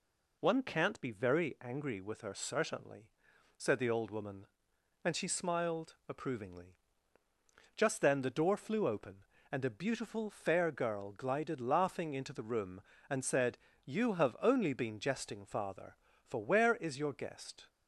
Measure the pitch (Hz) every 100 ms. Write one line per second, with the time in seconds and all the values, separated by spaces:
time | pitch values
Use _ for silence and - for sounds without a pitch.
0 | _ _ _ _ 156 254 262 160 185 220
1 | 127 101 123 156 160 - 123 131 147 98
2 | 95 107 107 101 - 135 156 - 107 104
3 | 113 _ _ _ _ _ - 135 123 113
4 | 107 107 104 98 101 _ _ _ _ _
5 | 180 160 180 - 180 170 170 165 160 -
6 | - - 139 120 95 87 90 92 _ _
7 | _ _ _ _ _ - - - 220 -
8 | 151 139 131 160 165 202 - 220 160 104
9 | 107 98 _ _ _ 139 127 107 190 226
10 | 220 220 214 - - 165 170 143 123 104
11 | 101 101 131 139 156 147 120 156 185 -
12 | 160 135 131 139 110 117 95 92 - -
13 | - 135 - 143 123 - _ _ - 139
14 | 247 180 143 - 214 269 180 123 117 107
15 | 139 131 - 104 98 120 101 95 98 -
16 | _ _ _ 120 107 202 233 226 165 131
17 | 147 - - - - - - _